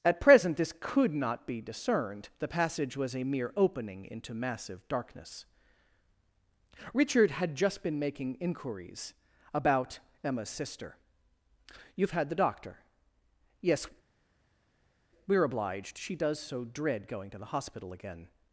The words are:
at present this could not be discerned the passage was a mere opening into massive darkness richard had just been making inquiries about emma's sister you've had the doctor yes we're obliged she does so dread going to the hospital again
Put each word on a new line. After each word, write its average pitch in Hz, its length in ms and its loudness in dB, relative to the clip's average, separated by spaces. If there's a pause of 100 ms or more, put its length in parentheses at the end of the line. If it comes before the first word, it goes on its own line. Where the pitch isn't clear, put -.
at 175 180 2
present 185 360 10
this 165 160 0
could 254 400 2
not 127 320 -2
be 117 160 -4
discerned 110 680 -2 (100)
the 147 80 -2
passage 160 500 -2
was 131 180 -2
a 131 80 -2
mere 131 320 -2
opening 110 500 0
into 113 280 -10
massive 113 540 -6
darkness - 560 -6 (1500)
richard 233 380 6
had 156 240 -4
just 190 260 0
been 156 180 -2
making 139 360 -2
inquiries 110 800 -6 (400)
about 135 460 2 (240)
emma's 123 240 -4
sister - 480 -10 (1000)
you've 185 200 0
had 147 140 0
the 165 120 -2
doctor - 380 -2 (800)
yes 165 280 2 (1400)
we're 190 160 4
obliged 104 560 -2
she - 180 -8
does 151 240 -2
so 123 240 -8
dread 120 440 -4
going 98 240 -8
to 101 80 -14
the 101 140 -10
hospital 131 380 -6
again 90 380 -12 (240)